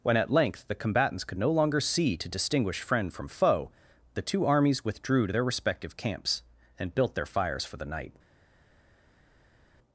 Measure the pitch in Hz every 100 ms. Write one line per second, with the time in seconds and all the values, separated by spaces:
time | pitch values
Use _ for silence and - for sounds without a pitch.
0 | 123 113 - 147 127 - - 101 110 104
1 | 135 90 - 90 120 160 151 147 - -
2 | 156 82 90 95 - 147 101 85 - 120
3 | 92 - 69 - 180 92 67 _ _ _
4 | _ - - 196 139 147 143 131 110 -
5 | - 131 101 107 127 - - 90 82 -
6 | 117 90 - - - - _ - 90 127
7 | 123 - 71 - 90 67 - 76 73 78
8 | 65 - _ _ _ _ _ _ _ _
9 | _ _ _ _ _ _ _ _ _